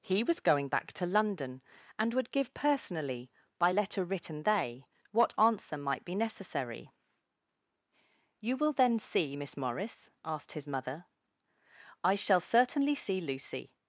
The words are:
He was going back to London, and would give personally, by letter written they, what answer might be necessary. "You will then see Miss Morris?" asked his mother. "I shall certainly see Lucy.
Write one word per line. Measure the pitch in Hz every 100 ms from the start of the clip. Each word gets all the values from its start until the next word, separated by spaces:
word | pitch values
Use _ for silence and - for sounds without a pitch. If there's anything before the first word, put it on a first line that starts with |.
He | - 190
was | 240 339
going | - 143 139
back | 139 -
to | -
London, | 175 202 214 190 131 131 _ - - -
and | 226
would | 240 240
give | 277 262
personally, | - 294 285 - 170 143 123 127 _ _ _
by | 175
letter | 185 196 -
written | 175 185 - 151
they, | 156 208 127 123 - _ _
what | 214 240 -
answer | 220 214 - 147
might | 143 131 -
be |
necessary. | 185 220 - 185 147 123 117 131 _ _ _ _ _ _ _ _ _ _ _ _ _ _ _
"You | 214 262
will | 302
then | 277 254 226
see | - 202 151
Miss | 143 143
Morris?" | - 127 123 220 - - _
asked | 160 156 -
his | 156 143
mother. | 139 127 156 - _ _ _ _ _ _ - - -
"I | 180
shall | 202 - 185
certainly | - 233 247 285 277
see | 285 - 190
Lucy. | 160 135 - 131 123 _